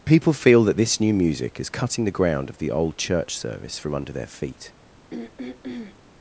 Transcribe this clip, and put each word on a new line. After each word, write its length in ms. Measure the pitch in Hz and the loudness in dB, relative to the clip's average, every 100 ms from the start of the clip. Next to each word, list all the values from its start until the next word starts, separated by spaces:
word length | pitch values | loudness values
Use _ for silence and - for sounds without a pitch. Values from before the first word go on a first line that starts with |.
People 280 | - 160 170 | 4 4 4
feel 300 | 143 127 120 | 4 6 8
that 160 | 104 90 | 6 2
this 240 | 110 - | 0 2
new 120 | 110 | 2
music 460 | 104 85 65 60 - | 4 2 0 -6 -8
is 100 | 67 | -10
cutting 360 | - 127 - | -6 -4 -2
the 60 | 107 | -2
ground 380 | 87 90 73 69 | 2 0 0 -4
of 100 | - | -6
the 120 | 76 | -4
old 260 | 64 82 - | 0 -2 -2
church 400 | - 87 - - | -2 -2 -2 -8
service 420 | 58 50 53 - | -8 -10 -12 -10
from 140 | 76 | -6
under 200 | 71 67 | -6 -6
their 140 | 67 58 | -10 -12
feet. 460 | - 71 - - - - - - 240 233 - 247 262 262 247 208 - - - | -8 -10 -10 -20 -20 -20 -20 -16 -14 -14 -14 -14 -14 -14 -12 -14 -18 -20 -20